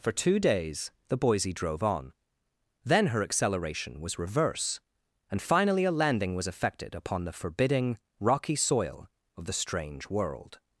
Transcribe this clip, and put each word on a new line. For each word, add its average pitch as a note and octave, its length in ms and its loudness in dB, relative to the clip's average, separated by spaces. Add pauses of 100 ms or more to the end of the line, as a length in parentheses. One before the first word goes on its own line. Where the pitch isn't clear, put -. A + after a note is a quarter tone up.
For A2+ 100 0
two F#3 280 2
days F2+ 500 0 (200)
the C3 80 0
Boise G2+ 360 2
drove E2 300 -2
on, D#2+ 300 -2 (720)
then F3+ 240 4
her A2+ 140 2
acceleration F2 800 -2
was E2+ 160 -6
reverse, G#2+ 640 -2 (500)
and G2+ 100 -2
finally F#3+ 440 2
a F#3 80 2
landing C3+ 420 2
was F2+ 140 -2
effected - 480 -4
upon F2 300 -4
the E2+ 60 -4
forbidding, B2+ 680 0 (200)
rocky C3+ 360 2
soil - 540 0 (280)
of F2+ 80 -12
the F#2 80 -6
strange D2+ 560 -6
world. F2 480 -4 (240)